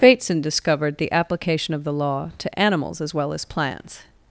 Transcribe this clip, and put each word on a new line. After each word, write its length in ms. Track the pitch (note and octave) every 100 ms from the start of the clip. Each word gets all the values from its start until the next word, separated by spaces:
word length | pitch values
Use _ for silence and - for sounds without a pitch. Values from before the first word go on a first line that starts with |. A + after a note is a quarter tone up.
Bateson 400 | B3+ B3+ - E3
discovered 560 | D3 - - D3 D3+ D3
the 140 | D#3
application 640 | E3 E3+ F3 F#3 D#3+ -
of 80 | D3+
the 100 | D3+
law 380 | D3 C#3+ C#3 D#3+ -
to 200 | - -
animals 420 | G#3 F3+ G2 -
as 120 | D3+
well 200 | D3+ D3
as 120 | D#3
plants. 540 | - - C#3 E2+ - - - _ _